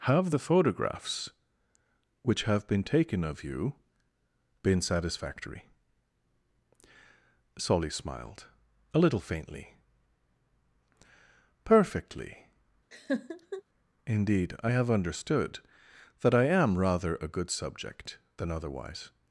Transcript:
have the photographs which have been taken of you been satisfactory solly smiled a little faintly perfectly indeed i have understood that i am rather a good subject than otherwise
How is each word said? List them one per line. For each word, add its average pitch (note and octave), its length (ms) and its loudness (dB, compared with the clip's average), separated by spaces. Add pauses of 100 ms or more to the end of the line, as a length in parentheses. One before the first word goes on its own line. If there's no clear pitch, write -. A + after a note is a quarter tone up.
have F3 260 4
the C#3 80 2
photographs - 880 0 (920)
which A2 220 0
have G#2 200 2
been G2+ 180 2
taken C#3+ 400 2
of D2+ 200 -6
you D2 320 -4 (880)
been F#2 180 4
satisfactory - 880 -6 (1900)
solly E2 320 2
smiled A#1+ 560 -12 (480)
a D3+ 40 4
little D#3 200 4
faintly - 560 -8 (1900)
perfectly - 840 2 (1600)
indeed G2+ 560 0
i A2+ 80 -2
have B2 200 0
understood G2+ 680 0 (600)
that B2 160 4
i B2 80 6
am C#3+ 340 4
rather F2+ 380 2
a - 180 -8
good F2 160 -4
subject - 680 -10 (180)
than E2+ 160 -4
otherwise D#2 580 -8 (200)